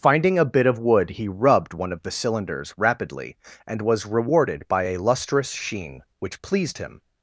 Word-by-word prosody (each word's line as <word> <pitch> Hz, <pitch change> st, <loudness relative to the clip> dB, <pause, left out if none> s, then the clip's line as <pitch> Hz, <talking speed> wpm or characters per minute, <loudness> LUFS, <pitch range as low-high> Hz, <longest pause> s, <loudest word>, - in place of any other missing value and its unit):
Finding 160 Hz, +6 st, +5 dB
a 165 Hz, -, +6 dB
bit 130 Hz, -1 st, +2 dB
of 125 Hz, -3 st, +3 dB
wood 115 Hz, 0 st, +3 dB
he 110 Hz, -, -7 dB
rubbed 100 Hz, -2 st, +3 dB
one 90 Hz, +1 st, -5 dB
of 85 Hz, -, -10 dB
the -, -, -8 dB
cylinders 110 Hz, -4 st, -4 dB
rapidly -, -, -2 dB, 0.3 s
and 110 Hz, -1 st, -6 dB
was 110 Hz, -1 st, +1 dB
rewarded 115 Hz, +10 st, +1 dB
by 95 Hz, 0 st, +1 dB
a 90 Hz, 0 st, -3 dB
lustrous 125 Hz, +7 st, 0 dB
sheen 80 Hz, -, -8 dB, 0.2 s
which -, -, -9 dB
pleased 190 Hz, -6 st, -2 dB
him. -, -, -12 dB
115 Hz, 185 wpm, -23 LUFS, 95-140 Hz, 0.3 s, a